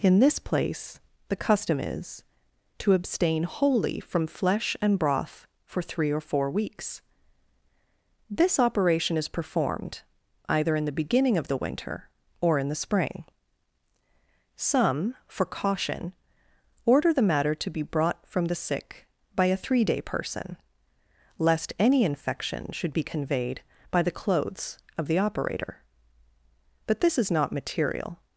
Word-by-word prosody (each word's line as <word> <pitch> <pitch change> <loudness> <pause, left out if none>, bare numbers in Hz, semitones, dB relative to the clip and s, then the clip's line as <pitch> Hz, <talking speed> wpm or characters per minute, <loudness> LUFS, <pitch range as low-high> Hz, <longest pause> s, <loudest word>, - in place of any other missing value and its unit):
In 190 -2 +7
this 275 +8 +6
place - - -3 0.3
the - - +1
custom 205 - +2
is, - - -7 0.6
to 200 - +5
abstain 170 -3 +1
wholly 265 +5 +1
from 170 -3 -1
flesh 185 +7 0
and 205 -1 +4
broth 145 -6 -1 0.2
for 180 - -4
three 160 -3 -1
or 150 +1 0
four 145 -2 -1
weeks. 210 +8 -4 1.2
This 330 - +3
operation 180 -9 +3
is 155 -1 0
performed, 165 -2 -3 0.5
either 155 +1 +2
in 155 -1 0
the 150 +1 -3
beginning 240 - +3
of 160 - -3
the 135 - +1
winter, - - -7 0.3
or 165 -3 +4
in 140 0 -1
the 150 +1 -2
spring. 205 -2 -1 1.3
Some, 225 - +2
for 190 - -1
caution, 190 -2 -2 0.7
order 290 +7 +6
the 275 - +2
matter 150 -7 +3
to 155 - -4
be 155 -1 -4
brought 160 +3 -1
from 180 -2 -1
the 175 +1 -1
sick - - -6 0.3
by 185 - +4
a 185 +1 +3
three 250 +4 +2
day - - 0
person, - - -6 0.8
lest 165 0 +2
any 245 +6 +5
infection 145 -8 -3
should 165 -4 -4
be 160 - 0
conveyed 135 -5 -3 0.3
by 175 - +4
the 175 -1 -2
clothes 185 -1 -2 0.2
of 160 -3 -3
the 165 +2 +3
operator; 205 +2 -2 1.0
but 220 - +1
this 340 -5 +3
is 205 -6 +2
not 150 -4 +2
material. - - -3
175 Hz, 140 wpm, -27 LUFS, 155-210 Hz, 1.3 s, In